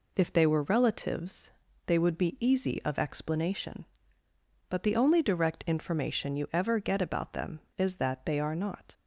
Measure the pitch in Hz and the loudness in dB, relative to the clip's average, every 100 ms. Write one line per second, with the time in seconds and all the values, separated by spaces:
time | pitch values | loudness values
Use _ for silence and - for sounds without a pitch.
0 | _ - 175 170 160 151 143 220 247 - | _ 0 2 4 4 4 2 4 4 2
1 | - - 180 - - _ _ _ - 170 | -4 -6 -6 -10 -12 _ _ _ 0 2
2 | 170 165 175 - 247 262 - - - - | 2 2 -2 0 0 2 0 -2 -2 -2
3 | 147 - - 156 165 196 - - 156 _ | -4 -4 -4 -2 -2 -4 -8 -12 -16 _
4 | _ _ _ _ _ _ _ 185 214 214 | _ _ _ _ _ _ _ -2 0 2
5 | 277 339 269 170 165 - - 156 - 160 | 4 4 2 2 0 0 -2 -2 0 -2
6 | 123 - 143 143 147 170 202 226 190 196 | -2 -4 -4 -4 -2 -2 0 -2 0 -2
7 | 180 73 - - - 156 _ - 190 185 | -2 -4 -6 -6 -6 -8 _ -4 -4 0
8 | 131 131 - 147 151 160 202 - - - | -4 -2 -2 -2 -2 -2 -6 -8 -16 -20